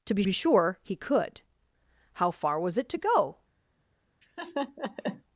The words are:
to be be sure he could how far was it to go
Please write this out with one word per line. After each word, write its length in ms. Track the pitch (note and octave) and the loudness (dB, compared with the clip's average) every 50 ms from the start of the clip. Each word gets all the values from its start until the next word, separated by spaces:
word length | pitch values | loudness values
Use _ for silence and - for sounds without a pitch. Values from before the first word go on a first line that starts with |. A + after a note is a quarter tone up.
| _ | _
to 80 | - A3 | 0 0
be 100 | F#3+ | 2
be 100 | G3+ G3 | 2 2
sure 480 | F#3 - - D#4+ D4 G3 E3 E3+ F#3+ _ | 0 0 2 4 4 6 4 2 -2 _
he 140 | _ - F#3+ | _ -10 -10
could 460 | - - - C#4+ A3+ - - - - _ _ _ _ _ _ _ _ _ _ _ _ _ _ _ | -8 -2 0 0 0 0 -2 -8 -18 _ _ _ _ _ _ _ _ _ _ _ _ _ _ _
how 180 | - F3+ F3+ | -2 -2 -2
far 280 | E3 - - D3 D3 D#3 | 0 -2 -2 0 0 0
was 180 | F3 F3+ E3+ | -2 0 0
it 120 | A3+ C4 - | -2 -2 -2
to 80 | - | -6
go 420 | E4 - G#4 A#4+ D#4+ D#3+ C3 - _ _ _ _ _ _ _ _ _ _ _ _ _ _ _ _ _ - _ _ F4 E4+ E4+ - C#4 C#4 C#4 - - D#4 G#3 - - - - - - _ _ _ | -4 0 2 2 2 2 0 -6 _ _ _ _ _ _ _ _ _ _ _ _ _ _ _ _ _ -20 _ _ -12 -12 -6 -4 -6 -6 -6 -8 -10 -10 -10 -10 -6 -8 -8 -8 -8 _ _ _